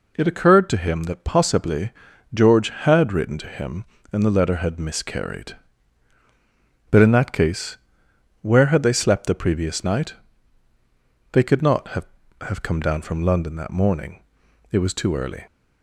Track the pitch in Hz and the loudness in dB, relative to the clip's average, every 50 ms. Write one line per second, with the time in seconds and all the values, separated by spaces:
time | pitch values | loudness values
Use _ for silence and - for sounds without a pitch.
0 | _ _ _ - 156 170 175 - - 175 185 196 285 - 139 95 85 90 80 82 | _ _ _ -2 -2 -2 -2 2 4 6 6 6 4 2 -4 -2 -2 -4 -4 -4
1 | 82 82 87 _ _ - - 170 170 - - - - 87 80 73 92 113 _ - | -4 -6 -8 _ _ -2 0 0 0 2 0 -2 -2 -2 -4 -4 -6 -8 _ -16
2 | - - - _ _ _ - 107 113 113 113 113 107 - - - - 151 156 170 | -20 -20 -20 _ _ _ 0 4 6 6 6 6 2 -2 -10 -2 2 2 4 4
3 | 160 107 98 82 67 - 73 78 - - - - 73 64 69 92 - _ _ _ | 2 0 0 -4 -4 -4 -8 -10 -10 -12 -12 -10 -10 -8 -8 -10 -12 _ _ _
4 | _ - - 104 104 110 101 98 90 87 90 82 87 85 82 82 80 80 - - | _ -6 -2 0 0 2 2 2 2 2 0 -2 -2 -4 -4 -4 -8 -6 -6 -8
5 | - - - 67 50 50 50 50 - - - - _ _ _ _ _ _ _ _ | -10 -8 -8 -8 -8 -8 -10 -12 -14 -16 -20 -20 _ _ _ _ _ _ _ _
6 | _ _ _ _ _ _ _ _ _ _ _ _ _ _ _ _ _ _ - 104 | _ _ _ _ _ _ _ _ _ _ _ _ _ _ _ _ _ _ 6 6
7 | 107 110 117 120 127 - - - 82 80 95 - - - - _ _ _ _ _ | 8 8 6 4 2 0 0 0 0 0 0 -6 -12 -14 -16 _ _ _ _ _
8 | _ _ _ _ _ _ _ _ - 107 113 127 139 139 160 160 - 120 120 - | _ _ _ _ _ _ _ _ -2 2 4 4 4 4 2 2 2 0 0 0
9 | - 117 101 92 - - 90 - - 92 82 80 82 78 - - - 92 98 127 | 2 0 0 0 0 -4 -4 -2 0 -2 -2 -2 -4 -6 -6 -6 -4 -2 -2 -2
10 | 160 - - _ _ _ _ _ _ _ _ _ _ _ _ _ _ _ _ _ | -4 -6 -10 _ _ _ _ _ _ _ _ _ _ _ _ _ _ _ _ _
11 | _ _ _ _ _ _ - 135 127 - 139 139 156 151 123 - - - - 92 | _ _ _ _ _ _ 2 2 4 4 0 2 2 0 0 0 -4 -6 -8 -8
12 | - _ _ _ _ _ _ _ - - 98 - - - 85 80 78 78 78 78 | -10 _ _ _ _ _ _ _ -10 -8 -8 -8 -4 -4 -4 -2 -2 -2 -4 -4
13 | - - 82 82 85 90 90 87 80 80 78 80 71 - - 90 95 101 92 76 | -6 -6 -6 -2 0 0 0 0 -2 -6 -8 -10 -10 -6 -2 0 0 0 0 -2
14 | - - - _ _ _ _ _ _ _ _ _ _ _ - 101 90 90 - - | -6 -14 -16 _ _ _ _ _ _ _ _ _ _ _ -2 -2 -2 -2 -4 -2
15 | - 101 78 67 65 62 - - - _ _ _ _ _ _ _ | -2 -2 -2 -2 -4 -6 -10 -14 -18 _ _ _ _ _ _ _